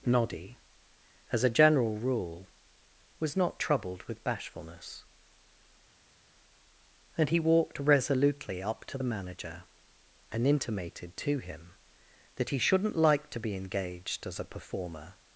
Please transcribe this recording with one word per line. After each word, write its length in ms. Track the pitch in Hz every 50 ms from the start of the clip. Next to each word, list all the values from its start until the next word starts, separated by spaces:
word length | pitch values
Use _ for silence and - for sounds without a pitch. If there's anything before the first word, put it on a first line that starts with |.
| -
Noddy, 520 | 123 123 123 117 - - 80 87 110 123 - _ _ _ - _ _ _ _ _ _ _ _ _ _
as 120 | - 113 120
a 60 | 123
general 480 | 113 - 151 156 156 139 120 110 107
rule, 500 | 107 113 131 131 113 92 85 82 - 95 - _ _ _ _ _ _ _ _ _ _ _ _ _ _
was 180 | 160 147 -
not 220 | 190 185 170 - -
troubled 440 | - - 151 123 - 92 92 92 -
with 200 | - 110 - -
bashfulness; 800 | - 87 92 - - - 87 82 82 82 82 - - - - - - _ - _ _ _ _ _ _ _ _ _ _ _ _ _ _ _ _ _ _ _ _ _ _ _ _ _ _ _ _ _ _ _ _ _ _ _ _ _ _ -
and 140 | - 160 -
he 80 | 160 170
walked 400 | 156 160 165 165 160 - - -
resolutely 840 | 139 143 147 135 127 - 139 131 139 143 143 143 - - 95 90
up 220 | 95 104 113 - -
to 120 | - -
the 80 | 131 127
manager, 640 | 123 110 101 95 90 90 - - 95 87 90 - _ _ _ _ _ _ _ _ _ _ _ _ _
and 160 | - 113 120
intimated 720 | 135 147 143 - - 110 98 90 85 - - - 87 -
to 220 | - - 143 147 131
him 340 | 92 87 76 78 82 87 85 _ _ - _ _ - _ - _ _ _ _
that 140 | - 123 -
he 80 | 143 127
shouldn't 360 | - - 190 190 196 214 -
like 340 | 160 160 156 151 143 - -
to 80 | - 117
be 160 | 110 110 101
engaged 720 | 95 95 92 - 101 95 90 90 87 90 - - - -
as 140 | 98 87 -
a 60 | 90
performer. 720 | - - 98 - - - 98 90 87 78 76 76 92 - _ _ _ _